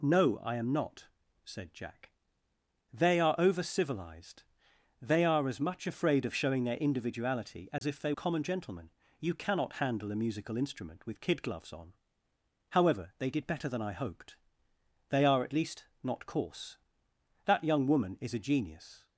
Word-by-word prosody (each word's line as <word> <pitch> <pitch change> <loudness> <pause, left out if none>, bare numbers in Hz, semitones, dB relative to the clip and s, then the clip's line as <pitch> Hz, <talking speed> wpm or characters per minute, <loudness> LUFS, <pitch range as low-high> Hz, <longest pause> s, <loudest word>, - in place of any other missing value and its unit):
No, 175 +6 +5
I 115 0 -4
am 120 +2 -1
not," 150 -1 -3 0.4
said - - -11
Jack. - - -14 0.8
'They 175 +1 +5
are 160 -2 +5
over 180 +1 +5
civilized. 115 - -4 0.6
They 160 +3 +4
are 155 -4 +4
as 130 - -4
much 180 +6 -2
afraid 155 -7 +2
of 120 - -3
showing 135 -3 +1
their 120 -1 -1
individuality 120 - -2
as 145 -1 -5
if 145 -1 -3
they 150 - -1
common 165 +1 -1
gentlemen. 100 - -6 0.3
You 170 +2 -1
cannot 195 +3 -2
handle 110 -7 -2
a 105 - -4
musical 110 0 -3
instrument 100 - -6
with 110 - -9
kid - - +1
gloves - - -7
on. 85 +4 -16 0.8
However, 155 - +4
they 130 0 -2
did 150 -1 -3
better 155 -3 -3
than 125 -3 -4
I 105 -1 -4
hoped. 90 - -8 0.7
They 140 0 +4
are 135 -3 +6
at 140 - -8
least 160 +1 -2 0.2
not - - -5
coarse. - - -5 0.7
That 200 -5 +5
young 150 -4 +3
woman 115 -11 +2
is 125 -1 -6
a - - 0
genius. 110 - -3
140 Hz, 165 wpm, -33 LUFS, 115-160 Hz, 0.8 s, are